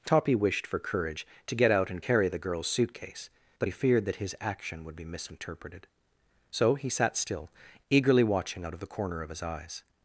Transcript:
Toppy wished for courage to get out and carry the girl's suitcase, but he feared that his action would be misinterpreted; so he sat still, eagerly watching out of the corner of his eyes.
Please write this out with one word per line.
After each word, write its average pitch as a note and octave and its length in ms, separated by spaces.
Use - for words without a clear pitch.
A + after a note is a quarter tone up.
Toppy D3+ 300
wished G2+ 320
for F2+ 120
courage D#2+ 480
to - 80
get A#2 160
out F#2+ 180
and F2+ 140
carry G#2+ 280
the E2+ 100
girl's E2+ 280
suitcase, - 600
but G2+ 100
he F#2+ 60
feared A#2+ 340
that F#2+ 100
his G2 240
action G2 440
would D#2+ 120
be E2+ 80
misinterpreted; E2+ 840
so A#2+ 240
he C3+ 160
sat - 260
still, D#2 340
eagerly C3 340
watching F#2+ 400
out E2 100
of E2+ 60
the F#2+ 60
corner F2 360
of D#2+ 80
his D#2+ 120
eyes. E2 420